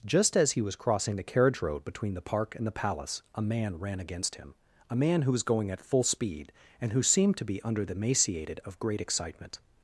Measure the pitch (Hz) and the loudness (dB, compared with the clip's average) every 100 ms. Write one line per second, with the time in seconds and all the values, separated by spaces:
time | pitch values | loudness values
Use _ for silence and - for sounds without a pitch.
0 | 104 156 208 202 147 - 104 - - 104 | 4 4 4 4 4 2 -2 -2 0 2
1 | - 101 92 127 127 127 80 73 - - | 0 -4 0 6 6 4 -2 -2 -6 -4
2 | 104 90 - 104 107 - 110 - 104 78 | -4 -4 -2 -2 -2 -2 -4 -2 -4 -4
3 | 69 - _ - 107 117 107 82 101 95 | -6 -10 _ -4 -2 0 -2 -4 -6 -6
4 | 87 87 95 - 69 - _ _ _ 120 | -8 -6 -6 -8 -18 -20 _ _ _ 0
5 | 151 175 131 123 - 113 101 92 - 131 | 2 2 2 0 2 0 0 -6 2 2
6 | 120 - 110 76 - _ - _ 120 127 | 2 0 -4 -6 -12 _ -20 _ -2 0
7 | 120 - 196 190 107 95 117 107 95 92 | 4 4 4 2 -2 -4 -2 -2 -2 -2
8 | 110 131 - 85 78 80 - - 117 104 | 0 2 0 -2 -6 -10 -12 -6 -4 -4
9 | - - 85 - 92 - _ _ | -4 -4 -6 -10 -16 -16 _ _